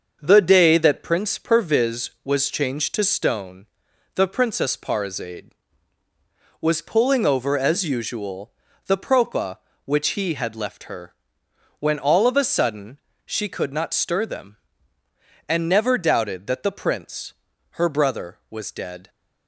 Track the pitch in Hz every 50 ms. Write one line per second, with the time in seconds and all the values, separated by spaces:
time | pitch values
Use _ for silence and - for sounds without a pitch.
0 | _ _ _ _ 147 147 196 214 180 156 190 185 175 160 160 165 151 151 139 -
1 | - - 165 180 214 - - - _ - 226 233 202 156 151 127 120 117 117 120
2 | - - _ _ _ 135 139 139 131 - - - 143 127 135 151 - - - -
3 | 202 - - - - 143 120 107 95 92 92 92 101 _ _ _ _ _ _ _
4 | _ _ _ - 190 185 - - 254 233 - - 156 - - _ - - 120 107
5 | 101 98 95 - 92 90 90 87 98 104 _ _ _ _ _ _ _ _ _ _
6 | _ _ _ _ _ _ _ _ _ _ _ _ - 160 165 - - - - 220
7 | 240 269 277 254 214 151 139 131 120 139 143 135 135 143 175 196 196 160 135 120
8 | 113 - 123 110 101 98 92 92 104 _ _ _ _ _ _ _ _ - 190 185
9 | - - 269 262 240 - - 123 104 95 92 _ _ _ _ _ _ - 143 147
10 | 147 - - 202 196 185 151 117 127 117 107 110 107 98 - - - - 101 87
11 | 87 - _ _ _ _ _ _ _ _ _ _ _ _ _ _ - 151 151 147
12 | 117 143 160 190 220 247 226 277 269 - - - 139 117 107 107 101 107 139 _
13 | _ _ _ _ _ - - - 208 196 - - 156 139 139 151 165 - - -
14 | - - 170 190 220 170 117 85 80 98 107 _ _ _ _ _ _ _ _ _
15 | _ _ _ _ _ _ _ _ _ - 160 170 165 165 180 202 208 247 254 220
16 | 156 160 135 120 110 104 95 90 101 104 131 - - 202 190 - - 165 127 98
17 | - - - - - - _ _ _ _ _ _ _ _ _ - 170 170 139 147
18 | 147 139 117 110 90 87 95 _ _ _ 110 110 104 - _ - 98 90 90 90
19 | 92 _ _ _ _ _ _ _ _